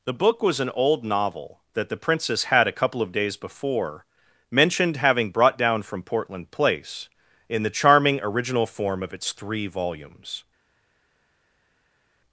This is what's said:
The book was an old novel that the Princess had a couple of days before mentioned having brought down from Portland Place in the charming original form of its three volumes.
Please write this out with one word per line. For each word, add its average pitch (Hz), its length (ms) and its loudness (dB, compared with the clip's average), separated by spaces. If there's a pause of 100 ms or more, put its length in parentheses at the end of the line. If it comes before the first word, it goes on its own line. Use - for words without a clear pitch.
The 127 80 -4
book 202 280 2
was 165 180 0
an 127 120 -2
old 135 340 0
novel 101 540 -2 (160)
that 110 140 -2
the 107 80 -6
Princess 156 480 -2
had 120 220 6
a 98 40 -2
couple 127 320 -2
of 92 80 -4
days 101 260 -2
before 98 680 -6 (440)
mentioned 165 480 2
having 123 320 2
brought 117 300 4
down 113 240 2
from 95 180 -8
Portland 95 480 -6
Place 101 580 -2 (420)
in 110 140 -2
the 107 60 0
charming 143 540 4
original 117 420 -2
form 95 380 -4
of 92 100 -8
its - 200 -8
three 104 340 -6
volumes. 82 800 -8 (1900)